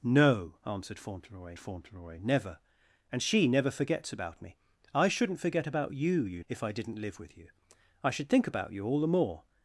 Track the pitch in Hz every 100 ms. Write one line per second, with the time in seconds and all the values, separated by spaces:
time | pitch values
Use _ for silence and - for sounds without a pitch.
0 | 120 135 147 113 85 - 123 98 - 104
1 | - 95 - 95 87 87 - 90 - 92
2 | 85 82 107 135 98 82 _ _ _ _
3 | _ 127 - 214 143 135 135 - 139 160
4 | - 104 87 - 87 - _ _ _ 143
5 | 190 - 226 170 175 165 151 151 143 135
6 | 160 175 104 87 - 117 107 107 117 107
7 | 104 - - - 82 _ _ _ _ _
8 | 135 - 143 262 233 101 95 98 104 143
9 | 156 180 123 82 _ _